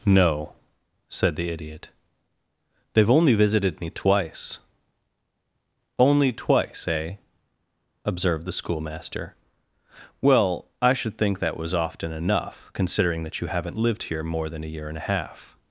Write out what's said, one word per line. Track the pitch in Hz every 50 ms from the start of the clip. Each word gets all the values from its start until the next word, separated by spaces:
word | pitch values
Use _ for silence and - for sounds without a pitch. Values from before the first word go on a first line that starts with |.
| _
"No," | 101 95 95 92 82 76 76 78 - - _ _ _ _ _ _ _ _ _ _ _
said | - - - 87 76
the | 80 87 85
Idiot. | 85 80 78 78 - - - - _ _ _ _ _ _ _ _ _ _ _ _ _ _ _ _ _ _ _ _ _
"They've | 110 107 104
only | 123 156 170 151 113
visited | 101 107 104 104 107 95 95 - -
me | 87 82
twice." | - - - 98 98 101 87 78 - - - - - - _ _ _ _ _ _ _ _ _ _ _ _ _ _ _ _ _ _ _ _ _ _ _ _ _ _ _ -
"Only | 127 139 143 143 143 131 117
twice, | - - - 139 120 - - - - -
eh?" | 87 82 78 80 82 101 - _ _ _ _ _ _ _ _ _ _ _ _ _ _ _ _ _
observed | 110 92 85 - 90 82 78 82
the | 92
Schoolmaster. | 87 - - - 85 78 78 78 78 80 - - - 85 85 - _ _ _ _ _ _ _ _ _ _ _ _ _ - - - _ _
"Well, | - 139 135 120 104 92 90 - - _ _ _
I | 123 127 135
should | - - 113 - -
think | 110 101 98
that | - 90 80 78
was | - 80 80 90
often | 85 82 82 - - - 82
enough, | 80 80 82 92 104 90 - - - - - - _
considering | - 95 87 - - 92 87 82 82
that | 80 78 - -
you | -
haven't | - - 87 82 90 -
lived | 107 113 117 107 - - -
here | 80 78 80
more | 82 82 80 80 80
than | 78 78 78
a | 78 78
year | 78 76 76
and | 80
a | 78 -
half." | - 101 90 82 - - - - - _ _ _ _